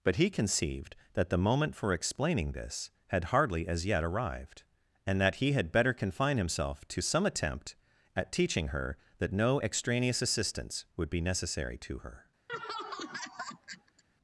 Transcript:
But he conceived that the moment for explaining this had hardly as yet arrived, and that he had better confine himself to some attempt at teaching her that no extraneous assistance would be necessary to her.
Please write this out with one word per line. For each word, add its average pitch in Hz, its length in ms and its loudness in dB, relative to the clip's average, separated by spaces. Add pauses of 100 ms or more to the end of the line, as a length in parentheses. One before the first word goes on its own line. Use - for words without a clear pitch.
But 90 120 4
he 175 140 4
conceived 85 640 0 (180)
that 90 160 2
the 92 80 2
moment 123 380 4
for 101 180 0
explaining 101 600 0
this 58 380 -8 (160)
had 87 180 0
hardly 98 420 2
as 85 180 -2
yet 95 180 2
arrived, 85 600 -4 (420)
and 98 160 2
that 95 140 6
he 139 180 2
had 95 180 0
better 120 220 4
confine 135 440 0
himself 76 500 -2
to - 140 -4
some 180 240 2
attempt 71 500 -2 (400)
at - 160 -2
teaching 87 380 2
her 65 280 -2 (220)
that 87 140 0
no 120 280 2
extraneous 123 640 0
assistance - 640 -2 (100)
would 80 140 -2
be 87 100 0
necessary 80 580 -2
to - 220 -10
her. - 260 -16 (2000)